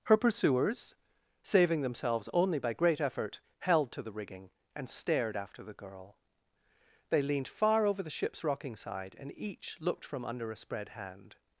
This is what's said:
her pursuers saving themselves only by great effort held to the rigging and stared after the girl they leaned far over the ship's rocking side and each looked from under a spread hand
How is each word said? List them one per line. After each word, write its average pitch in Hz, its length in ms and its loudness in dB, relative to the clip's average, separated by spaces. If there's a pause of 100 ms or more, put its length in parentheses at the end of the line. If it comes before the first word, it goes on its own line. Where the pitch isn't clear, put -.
her 220 140 8
pursuers 180 760 2 (480)
saving 170 380 4
themselves 123 520 -2
only 175 260 2
by 117 140 -2
great 165 280 2
effort 123 380 -2 (200)
held 160 320 2
to - 100 -8
the 107 100 -8
rigging 98 380 -10 (260)
and 131 140 -6
stared 120 480 0
after 101 260 -8
the 101 100 -12
girl 98 440 -14 (920)
they 151 120 4
leaned 139 260 0
far 220 380 4
over 202 160 2
the 165 80 -4
ship's - 340 -4
rocking 139 320 -2
side 95 440 -8
and 143 180 -10
each - 420 -8
looked 165 260 -4
from 127 200 -6
under 117 260 -4
a 110 60 -8
spread 104 320 -6
hand 101 460 -12 (240)